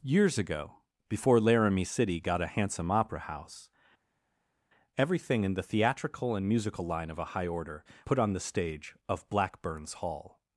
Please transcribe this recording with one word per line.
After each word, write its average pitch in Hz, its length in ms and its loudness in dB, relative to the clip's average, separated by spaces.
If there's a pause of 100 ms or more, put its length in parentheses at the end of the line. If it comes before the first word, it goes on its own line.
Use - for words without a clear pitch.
Years 170 360 4
ago, 76 380 -4 (320)
before 123 300 6
Laramie 107 440 6
City 90 360 0
got 87 220 0
a 82 60 -2
handsome 90 440 -2
opera 104 300 0
house, - 500 -14 (1300)
everything 135 460 0
in 95 100 0
the 92 80 -2
theatrical 120 720 0
and 95 140 -2
musical 104 360 0
line 82 260 -4
of 80 80 -8
a 82 80 -6
high 90 200 -4
order 80 380 -6 (180)
put 131 160 0
on 104 160 2
the 90 60 -4
stage - 540 -6 (140)
of 92 220 -4
Blackburn's 82 640 -4
Hall. - 480 -10 (140)